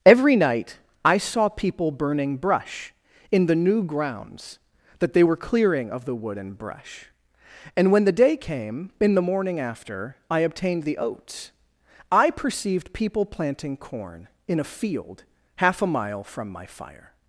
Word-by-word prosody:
Every 260 +8 +10
night 140 - +1 0.3
I 185 - +6
saw 215 +2 +1
people 180 -5 -3
burning 145 -1 -2
brush 195 +9 -2 0.4
in 190 -3 +5
the 165 -1 +3
new 190 +7 +2
grounds 145 - -7 0.4
that 175 - -1
they 175 - +7
were 165 -1 +6
clearing 175 - 0
of 125 0 -8
the 125 - -4
wood 110 -3 -8
and 100 0 -12
brush; 105 -1 -13 0.7
and 185 +2 +5
when 205 0 +6
the 195 - +4
day 265 - +5
came, 140 - -8
in 205 -1 +5
the 180 -1 +2
morning 185 -3 -2
after 115 0 -8
I 165 -1 +1
obtained 165 +1 -1
the 150 -1 -3
oats, - - -8 0.6
I 305 - +6
perceived 200 - -4
people 215 -2 -2
planting 145 -6 -6
corn 95 -7 -13 0.2
in 175 -4 -1
a 150 - -4
field 225 - -7 0.3
half 180 +1 +3
a 185 -5 0
mile 105 -4 -4
from 110 -1 -11
my 90 -1 -14
fire. - - -18
165 Hz, 165 wpm, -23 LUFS, 125-195 Hz, 0.7 s, Every